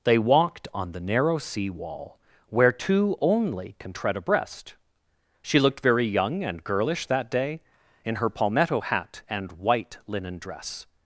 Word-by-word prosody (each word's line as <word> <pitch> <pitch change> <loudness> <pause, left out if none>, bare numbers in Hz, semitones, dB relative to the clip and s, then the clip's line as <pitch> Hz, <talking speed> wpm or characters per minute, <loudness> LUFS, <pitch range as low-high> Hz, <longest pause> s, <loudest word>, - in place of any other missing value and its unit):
They 115 -1 +6
walked 135 +10 +4
on 90 -4 -6
the 90 - -9
narrow 125 - +2
sea 105 -8 -5
wall, 90 - -11 0.3
where 125 +2 +6
two 195 +10 +1
only 185 - +1
can - - -13
tread - - -2
abreast. - - -2 0.7
She 150 - +4
looked 135 0 +3
very 120 -2 +4
young 150 - 0
and 85 - -6
girlish 110 - -1
that 130 -2 -1
day, 140 +5 -2 0.4
in 115 0 -3
her 115 0 0
palmetto 110 - +1
hat - - -3
and 100 -4 -5
white 110 +6 -1
linen 95 -4 -7
dress. - - -10
120 Hz, 155 wpm, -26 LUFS, 100-150 Hz, 0.7 s, They